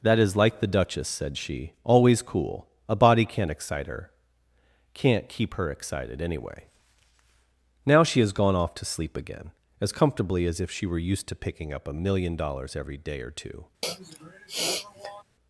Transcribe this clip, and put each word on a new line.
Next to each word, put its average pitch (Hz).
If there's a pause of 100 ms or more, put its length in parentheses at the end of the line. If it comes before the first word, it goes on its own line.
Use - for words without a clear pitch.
"That 113
is 101
like 107
the 110
Duchess," 92
said 71
she. 69 (100)
"Always 123
cool; - (200)
a 110
body 113
can't 85
excite 71
her 73 (880)
can't 120
keep -
her 82
excited, 67
anyway. 64 (1200)
Now 151
she 131
has 104
gone 98
off 87
to -
sleep -
again, - (280)
as -
comfortably 95
as 85
if 90
she -
were 85
used 90
to -
picking 78
up 69
a 71
million 90
dollars 69
every 71
day 71
or 60
two." - (1800)